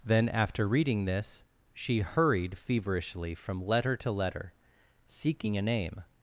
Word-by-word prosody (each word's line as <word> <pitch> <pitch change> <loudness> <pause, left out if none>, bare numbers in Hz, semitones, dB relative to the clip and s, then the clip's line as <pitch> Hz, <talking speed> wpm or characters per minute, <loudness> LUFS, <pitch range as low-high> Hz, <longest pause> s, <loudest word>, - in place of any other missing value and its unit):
Then 110 0 +5
after 110 -2 +1
reading 125 -4 +3
this 95 +2 -3 0.3
she 120 -3 0
hurried 100 - +2
feverishly 90 -6 -2
from 90 +2 -7
letter 120 +5 +3
to 120 - -2
letter, 95 -2 -3 0.5
seeking 140 -9 0
a - - 0
name. 105 -5 -1
105 Hz, 135 wpm, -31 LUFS, 95-120 Hz, 0.5 s, Then